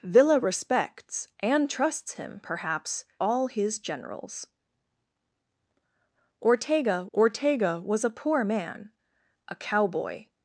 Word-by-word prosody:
Villa 265 - +7
respects 250 +4 -2
and 285 +7 +2
trusts 300 +3 -1
him 215 -4 -12
perhaps 160 -3 -4
all 245 +6 +1
his 215 -3 -2
Generals. 205 - -9 1.9
Ortega 240 -5 +2
ortega 225 -5 +2
was 210 +3 -1
a 240 - +3
poor 290 +3 0
man, 210 +1 -4 0.6
a - - -9
cowboy. 210 -2 -1
220 Hz, 100 wpm, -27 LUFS, 205-265 Hz, 1.9 s, Villa